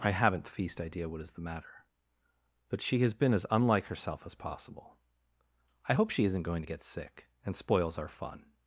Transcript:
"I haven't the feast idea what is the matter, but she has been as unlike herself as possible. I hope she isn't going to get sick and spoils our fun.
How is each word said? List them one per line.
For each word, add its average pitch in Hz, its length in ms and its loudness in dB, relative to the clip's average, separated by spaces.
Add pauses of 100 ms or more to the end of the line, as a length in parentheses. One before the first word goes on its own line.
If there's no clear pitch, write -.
"I 104 80 4
haven't 95 340 4
the - 40 -16
feast - 320 -6
idea 85 260 -4
what 80 140 -6
is 80 120 -12
the - 80 -12
matter, 82 440 -10 (840)
but 101 120 -4
she - 180 0
has 120 140 4
been 131 200 4
as 95 180 2
unlike 110 340 4
herself - 400 -8
as - 80 -12
possible. - 640 -12 (920)
I 131 60 4
hope 214 180 4
she - 140 2
isn't 95 180 2
going 85 200 -2
to 78 60 -6
get 80 180 -8
sick - 440 -10 (160)
and 101 120 -4
spoils 87 420 2
our 78 100 -6
fun. - 440 -12 (140)